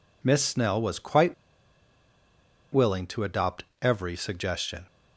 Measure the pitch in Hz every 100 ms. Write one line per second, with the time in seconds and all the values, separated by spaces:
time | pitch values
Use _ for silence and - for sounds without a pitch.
0 | _ _ 123 143 - - 113 101 110 82
1 | - 147 170 - _ _ _ _ _ _
2 | _ _ _ _ _ _ _ 139 117 95
3 | 92 - 98 101 92 - - _ 127 110
4 | 90 87 - 90 98 85 - - 90 _
5 | _